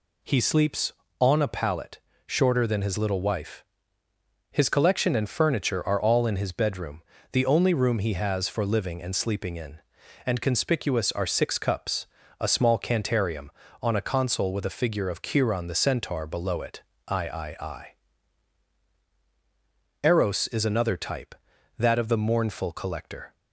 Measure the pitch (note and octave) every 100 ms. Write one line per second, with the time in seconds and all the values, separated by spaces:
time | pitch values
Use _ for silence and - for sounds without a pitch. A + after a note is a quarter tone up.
0 | _ _ - C3+ - D#3 D3+ - - _
1 | _ _ B2+ D#3 D3 - G#2+ F2 - -
2 | _ _ - - C3 B2 A2+ G#2 G2 F#2+
3 | G#2+ F#2+ F#2+ F2 D#2+ - _ _ _ _
4 | _ _ _ _ _ - C#3 - D#3+ G3
5 | F#3 B2 G#2+ - D#3 A#2 - F#2 - G2+
6 | G#2+ A#2+ A#2 G2 G2 - G#2+ F#2+ D#2 D2+
7 | _ - _ C3 B2+ D#3 F#3 D#3 B2+ A#2
8 | G#2+ F2+ G2+ F#2+ - - G2+ A2 F#2 E2+
9 | F2 F#2+ A#2 G2+ F#2+ E2+ D2+ D#2 _ _
10 | - - - A#2 C#3 B2 - E3 C#3+ B2
11 | - - F#2+ - - - - F#2 - -
12 | - _ - _ A2 - A#2+ A2+ - A#2
13 | - A2+ F#2 D2+ C#2+ _ - - A#2 G#2+
14 | - C3 B2+ - F#2+ G2 F#2 - A#2+ G#2
15 | F#2+ E2+ - C#3+ B2 F#2+ E2+ E2+ C#3 B2+
16 | - E2 D#2+ E2+ F#2 F2 C#2 - _ _
17 | - F#2+ E2+ D#2+ D#2 D#2 D#2 C2+ - _
18 | _ _ _ _ _ _ _ _ _ _
19 | _ _ _ _ _ _ _ _ _ _
20 | D3+ E3+ A2 G2 - A2+ G#2+ G#2+ A#2 F2+
21 | - D2 B1+ - _ _ _ - A#2 A#2
22 | A2+ A2+ G#2+ A#2 A2+ - F2+ - G2 E2
23 | - C2+ - _ _